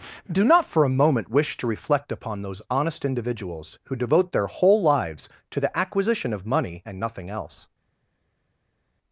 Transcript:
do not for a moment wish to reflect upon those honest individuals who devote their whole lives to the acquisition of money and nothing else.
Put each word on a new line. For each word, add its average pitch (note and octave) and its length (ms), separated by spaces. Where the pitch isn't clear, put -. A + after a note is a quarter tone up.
do F3 120
not D#4+ 220
for - 180
a C3+ 60
moment C3 400
wish C#3 280
to B2 100
reflect B2+ 440
upon G#2 300
those G2 180
honest D3 340
individuals A2 800
who - 120
devote C#3 360
their G#2 160
whole G3+ 340
lives A#2+ 480
to - 80
the C3+ 180
acquisition F#3+ 560
of G2 100
money A2 400
and G2 160
nothing G2+ 300
else. - 400